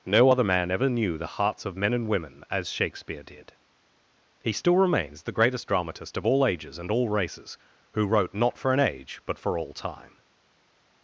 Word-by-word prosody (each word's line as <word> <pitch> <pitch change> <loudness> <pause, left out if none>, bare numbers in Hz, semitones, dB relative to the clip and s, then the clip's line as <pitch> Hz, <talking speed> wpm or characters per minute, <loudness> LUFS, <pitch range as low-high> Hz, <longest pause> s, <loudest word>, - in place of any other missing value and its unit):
No 115 +7 +7
other 130 -2 +5
man 90 -2 +2
ever 130 +9 +2
knew 110 -10 0
the 80 -1 -8
hearts 105 +1 -1
of 100 -3 -5
men 100 +4 +1
and 120 -2 -1
women 80 -10 -3
as - - -2
Shakespeare 75 - -4
did. - - -20 0.9
He 110 - +1
still 175 - +3
remains 85 - +2
the - - -6
greatest 120 +2 +2
dramatist 85 -3 -3
of - - -5
all 135 +1 +4
ages 85 -6 -2
and 90 - -9
all 120 +1 +1
races 105 -5 -3 0.4
who 105 -1 0
wrote 100 -4 +2
not 120 +4 +1
for 130 0 +1
an 135 - +3
age 65 - -1
but - - -5
for - - -2
all 80 - -5
time". - - -10
105 Hz, 195 wpm, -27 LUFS, 85-120 Hz, 0.9 s, No